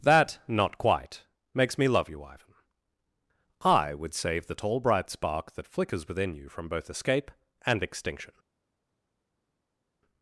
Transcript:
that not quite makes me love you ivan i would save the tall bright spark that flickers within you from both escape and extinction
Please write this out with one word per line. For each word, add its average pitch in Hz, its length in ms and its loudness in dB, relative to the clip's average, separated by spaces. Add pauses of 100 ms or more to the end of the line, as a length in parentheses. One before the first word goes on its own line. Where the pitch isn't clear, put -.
that 151 440 6
not 107 320 0
quite 85 460 0 (280)
makes 131 240 0
me 139 100 4
love 101 220 2
you 76 140 -12
ivan 69 300 -20 (1080)
i 90 320 2
would 78 220 -8
save 85 320 -2
the - 80 -6
tall 113 240 -2
bright 117 320 2
spark 80 400 -4
that - 160 -12
flickers 95 400 -4
within 92 260 -2
you 71 160 -14
from 82 180 -10
both 82 220 -6
escape 135 400 -2 (380)
and 113 160 2
extinction - 500 -8 (1900)